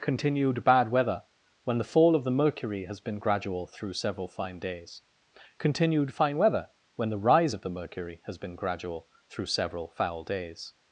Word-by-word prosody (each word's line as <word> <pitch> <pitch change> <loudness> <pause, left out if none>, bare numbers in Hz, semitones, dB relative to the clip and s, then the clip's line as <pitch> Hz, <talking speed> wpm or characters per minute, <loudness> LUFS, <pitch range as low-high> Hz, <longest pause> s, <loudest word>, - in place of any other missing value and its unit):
Continued 140 -2 +1
bad 125 -3 +7
weather, 125 -2 +2 0.4
when 120 -1 0
the 115 - 0
fall 160 +9 +6
of 150 - +1
the 130 - -1
mercury 125 -8 0
has 100 +1 -10
been 110 -3 -7
gradual 100 -4 -1
through 100 -4 -9
several 95 -1 -3
fine 90 0 -8
days. 85 -1 -9 0.6
Continued 150 -1 +2
fine 150 0 +1
weather, 215 +3 +3 0.3
when 115 -2 -2
the 105 - -3
rise 145 +8 +5
of 105 - -7
the 95 - -5
mercury 85 -1 -9
has 105 -5 -9
been 90 - -10
gradual 85 -1 -6 0.2
through - - -7
several 85 -1 -2
foul 85 -1 -3
days. 85 -2 -7
105 Hz, 175 wpm, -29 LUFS, 90-135 Hz, 0.6 s, bad